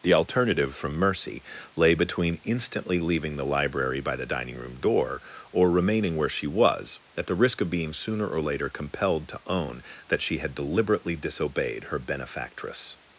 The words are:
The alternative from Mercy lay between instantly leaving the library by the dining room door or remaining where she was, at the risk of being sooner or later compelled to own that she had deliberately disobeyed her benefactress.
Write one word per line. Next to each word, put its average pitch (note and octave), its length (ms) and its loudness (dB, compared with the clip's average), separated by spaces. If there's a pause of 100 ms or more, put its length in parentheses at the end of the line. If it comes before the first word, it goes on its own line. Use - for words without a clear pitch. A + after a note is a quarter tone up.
The F2 100 6
alternative D#2+ 600 2
from D2 220 -4
Mercy F2+ 480 0 (320)
lay E2 180 6
between E2+ 500 0
instantly A2+ 560 0
leaving D#2+ 360 0
the C#2 100 -2
library C#2 560 0
by C#2 140 -2
the B1+ 100 -6
dining B1 320 -6
room B1 240 -12
door C#2+ 420 2 (300)
or F2+ 180 6
remaining F2+ 460 4
where D2+ 140 2
she - 180 -4
was, - 520 2 (180)
at F2 100 -4
the F#2+ 80 0
risk A#2+ 240 4
of F#2+ 100 0
being D#2+ 220 -2
sooner G#2+ 360 -2
or - 140 0
later C#2+ 280 -2
compelled D#2 580 -2
to - 180 -10
own D2+ 380 -2 (240)
that - 140 2
she - 160 0
had C2+ 180 -6
deliberately F2 600 0
disobeyed C#2+ 680 -4
her - 140 -4
benefactress. - 960 -8 (240)